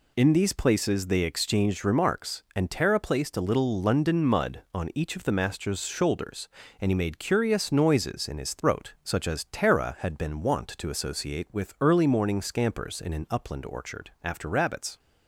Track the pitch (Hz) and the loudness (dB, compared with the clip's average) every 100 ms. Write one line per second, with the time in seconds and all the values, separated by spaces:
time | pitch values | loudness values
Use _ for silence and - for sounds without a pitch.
0 | _ - 135 156 196 - 135 107 - 101 | _ 4 6 6 2 2 2 4 2 0
1 | 92 95 82 - - 104 101 95 98 127 | 2 2 2 -2 0 2 2 2 2 2
2 | 170 - - - _ 101 92 - 175 214 | 2 0 -8 -12 _ -4 -4 0 2 2
3 | - 139 147 - 92 123 131 101 98 135 | 0 -2 0 -2 0 2 2 2 2 4
4 | 156 170 143 101 65 64 - 92 82 - | 2 2 4 2 0 -8 -8 -6 -4 -4
5 | 165 185 - 98 95 - - 98 - - | -4 -4 -2 0 0 -2 -6 -4 -6 0
6 | 180 107 - - - - - - 98 92 | 0 0 -6 -12 -16 -18 -20 -4 0 2
7 | 85 76 - 196 226 208 - 143 160 143 | 0 -4 0 2 2 0 2 4 4 4
8 | 80 - - 76 69 - 151 - - - | 0 -6 -8 -6 -8 0 0 0 -6 -16
9 | - 95 - 78 - - 214 110 62 - | -4 -2 -2 -6 -8 0 2 4 0 -4
10 | 92 76 80 76 101 147 - - 78 69 | -6 -4 -6 -2 -2 -2 -4 -8 -6 -4
11 | 69 71 71 73 87 104 95 - 143 175 | -6 -6 -6 -6 -6 -6 -8 0 2 4
12 | 151 117 104 101 - - 117 - - - | 4 4 2 0 -2 0 0 -2 -10 -8
13 | - 78 78 117 - 69 - 57 - - | -6 -6 -4 -6 -6 -10 -8 -10 -10 -14
14 | - _ 87 82 78 110 170 - - - | -16 _ -8 -6 -4 -2 -2 -4 -12 -14
15 | _ _ | _ _